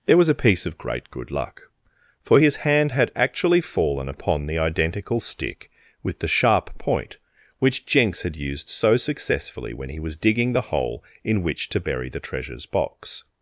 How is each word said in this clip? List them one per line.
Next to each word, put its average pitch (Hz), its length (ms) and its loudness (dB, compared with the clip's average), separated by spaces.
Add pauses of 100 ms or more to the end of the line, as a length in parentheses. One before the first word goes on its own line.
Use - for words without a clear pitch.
There 151 120 6
was 170 120 6
a - 60 4
piece 101 300 2
of 80 120 -6
great 62 340 -6
good 62 200 -8
luck, - 380 -6 (520)
for - 180 6
his 147 200 4
hand 147 360 2
had 123 220 0
actually 170 460 2
fallen 71 460 -2
upon 73 380 -2
the 78 120 -2
identical 85 640 0
stick - 500 -8 (340)
with 95 160 -4
the - 80 -2
sharp - 500 0
point - 400 -4 (420)
which 131 260 2
Jenks 117 360 2
had 80 140 -4
used 71 340 -6
so 113 280 4
successfully - 760 -4
when 65 160 -8
he 76 100 -8
was 78 160 -4
digging 120 380 2
the 123 80 0
hole 62 420 -4 (200)
in 107 180 0
which - 280 -4
to 98 100 -2
bury 64 300 -4
the 69 100 -8
treasures 62 460 -8
box. - 580 -4 (180)